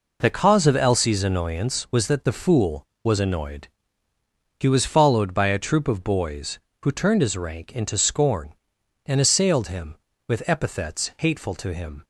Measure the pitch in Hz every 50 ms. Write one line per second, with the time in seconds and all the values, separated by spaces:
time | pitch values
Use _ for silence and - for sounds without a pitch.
0 | _ _ _ _ - 117 - - - 196 208 208 151 147 131 139 135 127 123 -
1 | - 120 107 98 95 98 95 90 85 82 82 82 101 127 - - - _ - 120
2 | 110 - 147 139 _ 135 - - - 185 175 135 101 82 76 71 _ _ _ _
3 | _ 113 107 98 98 98 92 80 73 71 73 71 - _ _ _ _ _ _ _
4 | _ _ _ _ _ _ _ _ _ _ _ _ - 135 131 131 - - - 160
5 | 151 147 123 113 104 92 92 104 98 98 98 101 - - 151 156 143 - 113 95
6 | - 107 101 95 87 78 73 73 71 - - - _ _ _ _ - 143 - -
7 | - 196 226 214 143 107 95 92 87 82 80 82 78 - - 123 107 - - 95
8 | - - - - 147 143 110 82 76 71 - _ _ _ _ _ _ _ _ _
9 | _ - 135 135 139 - - - 190 190 170 131 104 85 92 90 80 76 76 _
10 | _ _ _ _ _ - 120 110 - - 165 - - - - - 87 - - -
11 | - - - - - 165 156 - - 107 92 - - 95 82 85 85 78 76 71
12 | -